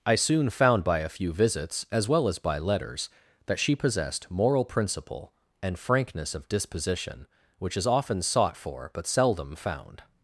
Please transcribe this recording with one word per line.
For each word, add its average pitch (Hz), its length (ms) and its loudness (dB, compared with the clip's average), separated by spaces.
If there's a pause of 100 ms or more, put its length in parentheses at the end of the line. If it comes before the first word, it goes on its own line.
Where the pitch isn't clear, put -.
I 113 100 6
soon 151 340 2
found 120 340 4
by 82 160 2
a 80 100 -2
few 90 220 -4
visits, 85 600 0
as 107 180 0
well 147 200 2
as 90 100 0
by 76 200 -2
letters, 78 520 -4 (380)
that 90 120 -2
she 147 160 2
possessed 98 560 -2
moral 120 320 2
principle, - 720 -4 (280)
and 90 160 -2
frankness 123 560 -2
of 78 140 -10
disposition, - 800 -4 (320)
which - 180 -6
is 95 100 0
often 120 360 2
sought 101 340 2
for 65 380 -10
but 85 120 -6
seldom 85 500 2
found. 67 480 -8 (200)